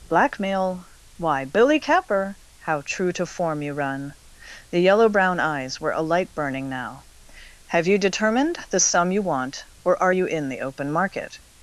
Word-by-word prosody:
"Blackmail? 190 - 0 0.3
Why, 150 -5 -1
Billy 240 - +4
Capper, 210 - +1 0.2
how 155 -3 -3
true 180 +5 -2
to 180 0 -4
form 160 -2 -4
you 145 0 -6
run!" 140 0 -5 0.6
The 175 - +1
yellow 200 +5 +6
brown 185 -4 +3
eyes 135 -4 -2
were 155 - -2
alight 170 +3 -1
burning 135 -3 -5
now. 125 -3 -9 0.6
"Have 170 -1 +1
you 200 +2 +4
determined 220 - +1
the 190 - +1
sum 175 0 +5
you 205 +3 +1
want 135 -8 -4 0.2
or 180 0 +2
are 185 0 +5
you 185 0 +2
in 155 -5 -3
the 130 -3 -7
open 135 +2 -6
market?" 175 +6 -3
175 Hz, 165 wpm, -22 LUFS, 145-195 Hz, 0.6 s, yellow